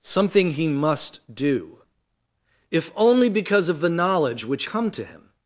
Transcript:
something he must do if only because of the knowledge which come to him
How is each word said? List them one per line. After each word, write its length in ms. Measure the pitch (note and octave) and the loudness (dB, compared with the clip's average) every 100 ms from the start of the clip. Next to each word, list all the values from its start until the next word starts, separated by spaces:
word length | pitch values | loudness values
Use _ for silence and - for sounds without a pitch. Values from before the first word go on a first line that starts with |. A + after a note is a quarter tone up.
something 500 | - F#3 G3+ G3+ F3+ | -2 0 2 2 2
he 160 | D3 D#3+ | 0 -2
must 520 | C#3+ D3+ C#3+ - - - | 0 0 0 -4 -8 -16
do 480 | A2+ C#3+ B2 D#2+ D#2 _ _ _ _ _ _ _ _ _ | -4 -2 -2 -4 -20 _ _ _ _ _ _ _ _ _
if 200 | E3 D#3 | -4 -4
only 340 | - A3+ B3 B3 | 2 4 6 4
because 400 | G3+ F#3 G3+ E3+ | 2 2 2 2
of 120 | D#3 | 0
the 80 | E3+ | 0
knowledge 540 | E3+ F3+ F#3 C#3 A#2 | 0 0 2 0 -2
which 200 | A2 C3+ | -4 -4
come 260 | - A3 A3+ | -4 -2 -4
to 120 | - | -4
him 280 | G2 D#2+ _ _ | -10 -14 _ _